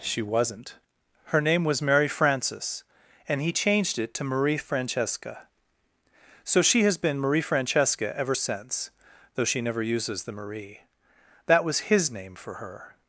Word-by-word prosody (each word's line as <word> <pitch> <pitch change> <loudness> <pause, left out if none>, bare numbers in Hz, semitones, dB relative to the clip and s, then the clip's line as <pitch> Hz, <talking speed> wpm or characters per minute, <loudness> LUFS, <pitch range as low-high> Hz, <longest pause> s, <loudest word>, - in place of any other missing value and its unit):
"She 120 - -2
wasn't. 115 +1 -3 0.5
Her 155 - +2
name 165 +3 +2
was 150 -3 0
'Mary 145 +1 +4
Frances,' 145 -4 -1 0.4
and 145 -1 -1
he 165 +3 -1
changed 205 - +2
it 115 0 -5
to - - -4
'Marie 140 +3 0
Francesca.' 130 -4 -4 1.0
So 180 - +4
she 220 +6 +6
has 205 -4 +3
been 155 -5 -1
'Marie 140 +3 +1
Francesca' 135 -2 +1
ever 135 -1 -1
since, - - -3 0.5
though - - 0
she 130 - 0
never 115 -1 -3
uses 115 0 -3
the 115 - -10
'Marie.' 105 0 -12 0.6
That 165 0 +6
was 155 -2 0
his 195 -8 +2
name 95 -4 -13
for - - -13
her." - - -14
140 Hz, 155 wpm, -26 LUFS, 115-155 Hz, 1.0 s, she